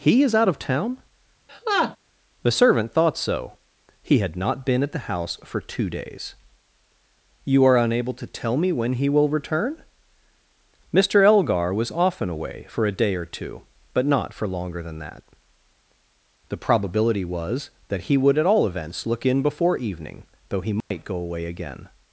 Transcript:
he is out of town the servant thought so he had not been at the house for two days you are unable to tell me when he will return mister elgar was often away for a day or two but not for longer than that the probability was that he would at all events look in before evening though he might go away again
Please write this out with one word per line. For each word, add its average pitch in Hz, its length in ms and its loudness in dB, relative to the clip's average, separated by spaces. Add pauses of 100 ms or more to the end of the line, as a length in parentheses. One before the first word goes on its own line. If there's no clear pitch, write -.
he 233 220 6
is 240 100 2
out 220 160 4
of 160 80 -2
town 190 460 -4 (1400)
the 120 80 2
servant 123 420 2
thought 160 240 2
so 71 400 -4 (460)
he 139 160 4
had 90 180 0
not 117 300 -2
been 127 160 2
at 143 100 -4
the 127 160 -8
house 87 340 -4
for - 160 -8
two - 300 -4
days - 460 -10 (1120)
you 135 180 6
are 127 140 6
unable 120 340 0
to 120 140 -10
tell 120 320 -4
me 185 140 0
when 123 200 -2
he 131 160 0
will 147 220 4
return 165 540 -4 (1080)
mister 196 300 4
elgar 120 500 4
was 110 180 -2
often 175 380 0
away 76 380 -6
for - 200 -2
a 101 120 -2
day 104 160 2
or 87 100 -4
two 73 380 -10 (320)
but 131 100 2
not 135 300 0
for 107 140 -4
longer 90 340 -6
than 80 160 -10
that 76 240 -12 (1300)
the - 160 -8
probability 107 600 0
was 87 460 -6 (160)
that 92 240 -6
he 139 80 4
would 139 180 4
at 156 100 2
all 190 200 4
events 82 400 -6
look 117 180 -2
in 131 200 2
before 170 340 0
evening 80 480 -8 (220)
though 98 140 -2
he 104 100 -2
might 101 320 -6
go 92 140 -6
away 85 280 -6
again 85 420 -10 (240)